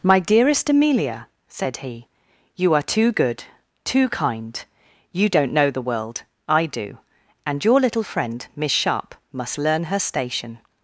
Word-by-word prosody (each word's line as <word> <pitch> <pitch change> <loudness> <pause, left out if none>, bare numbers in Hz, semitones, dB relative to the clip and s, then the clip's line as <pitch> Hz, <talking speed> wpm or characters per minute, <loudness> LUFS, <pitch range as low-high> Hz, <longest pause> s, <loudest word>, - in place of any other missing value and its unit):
"My 190 0 +7
dearest 240 - +3
Amelia," 255 - +2 0.2
said 130 - -5
he, 120 -3 -11 0.5
"you 180 -3 +2
are 150 - +4
too 220 +9 +2
good 125 - -1 0.4
too 260 0 +3
kind. 115 - -4 0.5
You 200 +4 +2
don't 150 -9 +2
know 145 -2 +4
the 130 -1 -5
world. 115 -2 -5 0.2
I 155 +2 +3
do. 125 -9 -8 0.5
And 145 -1 -3
your 245 +5 +6
little 230 -4 +1
friend 120 - -5
Miss 150 -2 -1
Sharp - - 0 0.2
must 125 +1 -6
learn 155 +2 +1
her 200 +4 -2
station." 120 -7 -3
150 Hz, 155 wpm, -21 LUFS, -, 0.5 s, My